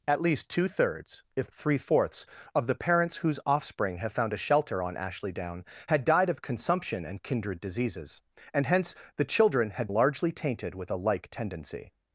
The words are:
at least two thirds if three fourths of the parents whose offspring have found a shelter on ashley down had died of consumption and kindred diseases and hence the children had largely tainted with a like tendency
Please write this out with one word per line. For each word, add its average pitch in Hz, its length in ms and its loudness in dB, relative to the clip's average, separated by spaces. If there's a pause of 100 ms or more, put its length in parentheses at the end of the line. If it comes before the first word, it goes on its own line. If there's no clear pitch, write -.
at 143 120 2
least 165 300 0
two 175 180 0
thirds 90 540 -2 (140)
if - 160 -2
three 147 280 0
fourths - 480 0 (260)
of 131 140 2
the 123 80 2
parents 170 420 0
whose 156 260 0
offspring 110 540 0
have 110 160 -4
found 113 180 0
a 101 120 -4
shelter 143 400 2
on 90 120 -4
ashley 95 360 -6
down 87 340 -8 (240)
had 143 160 2
died 175 240 4
of 165 140 -4
consumption 117 640 -2
and 98 160 -10
kindred 101 360 -2
diseases 98 600 -4 (320)
and 143 140 2
hence 180 260 2 (240)
the 143 80 2
children 135 460 4
had 107 180 -4
largely 139 440 2
tainted 101 420 -4
with 92 160 -8
a 95 60 0
like 95 340 0
tendency 90 600 -8 (220)